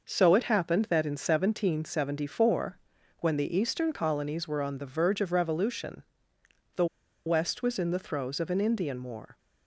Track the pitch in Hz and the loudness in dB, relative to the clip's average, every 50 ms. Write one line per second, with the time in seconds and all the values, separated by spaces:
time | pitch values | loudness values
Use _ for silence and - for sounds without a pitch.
0 | _ - - - 196 170 175 196 - - 226 196 165 - 165 196 220 - 170 160 | _ -10 2 4 6 6 6 6 4 2 2 2 2 2 0 0 2 2 2 0
1 | 151 151 147 - - - 160 151 180 208 214 - 220 185 156 156 156 - - 165 | 2 0 -4 -4 0 0 2 2 2 0 0 0 0 0 0 0 -4 -4 -2 -2
2 | 143 139 147 143 147 143 - - 226 240 180 127 - - - - _ _ _ _ | -2 -2 -2 -4 -4 -6 0 2 2 2 4 0 -2 -4 -6 -12 _ _ _ _
3 | _ _ _ _ - 160 151 143 143 - - 185 233 - - - 320 320 294 - | _ _ _ _ -2 0 0 0 -2 0 0 0 0 -2 -2 -2 -2 -2 -2 0
4 | 170 156 151 147 147 147 151 165 160 - 151 147 143 143 139 131 143 131 131 160 | -2 0 0 0 -2 -4 -4 -4 -4 -4 -2 -2 -2 -2 -4 -6 -8 -6 -2 0
5 | 165 185 208 - 202 165 175 180 175 156 160 160 190 247 - - - - - - | 2 2 2 0 -2 0 2 0 2 0 0 0 0 -2 -2 -6 -10 -10 -10 -12
6 | - _ _ _ _ _ _ _ _ _ _ _ _ _ _ - 175 170 _ _ | -18 _ _ _ _ _ _ _ _ _ _ _ _ _ _ 0 0 0 _ _
7 | _ _ _ _ _ 165 165 160 170 - - - - 240 240 - 175 170 175 185 | _ _ _ _ _ 0 0 2 0 -2 -4 -2 -2 -2 0 0 0 0 -2 -2
8 | - - 165 143 131 131 143 - 165 160 180 190 202 220 233 214 180 143 127 127 | -4 -4 -4 -2 -2 -4 -4 -4 -2 -2 0 0 2 2 0 0 0 -2 -4 -4
9 | 127 123 117 110 - _ - _ _ _ _ _ _ | -6 -8 -8 -10 -12 _ -20 _ _ _ _ _ _